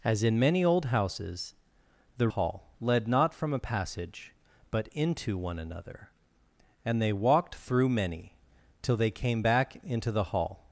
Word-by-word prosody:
As 110 -2 +1
in 115 0 +4
many 170 +8 +5
old 175 -1 +4
houses, 95 -7 -2 0.6
the 120 - +3
hall 110 - -3
led 120 -1 +2
not 130 +7 +4
from 155 -3 -3
a - - 0
passage 95 -5 -6 0.4
but 110 -1 -2
into 155 - -1
one 90 -2 -5
another, 80 +1 -12 0.7
and 115 0 0
they 110 -1 +2
walked 135 - +3
through 125 +1 +2
many 95 -6 -2 0.5
till 120 - +2
they 110 -1 +2
came 115 +2 -2
back 125 +4 +3
into 115 -1 -3
the 105 -1 +1
hall. 85 - -4
115 Hz, 155 wpm, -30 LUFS, 105-130 Hz, 0.7 s, many